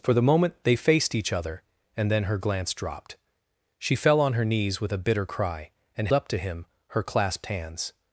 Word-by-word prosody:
For 125 - +3
the 120 - +4
moment 160 +7 +4
they 120 - +5
faced 160 +2 +3
each 110 - -1
other, 80 -3 -5 0.3
and 105 -1 0
then 110 -1 +2
her 105 +2 -1
glance 95 -2 -2
dropped. - - -9 0.6
She 135 - 0
fell 150 +4 +5
on 140 -3 +3
her 115 -1 +1
knees 105 -3 0
with 105 - -4
a 100 - -1
bitter 100 +2 0
cry, 85 -6 -5 0.3
and 110 - -2
up 140 - +2
to 110 - -2
him 85 -2 -7 0.2
her - - -1
clasped 95 -4 -1
hands. 85 -5 -6
105 Hz, 205 wpm, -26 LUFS, 95-120 Hz, 0.6 s, they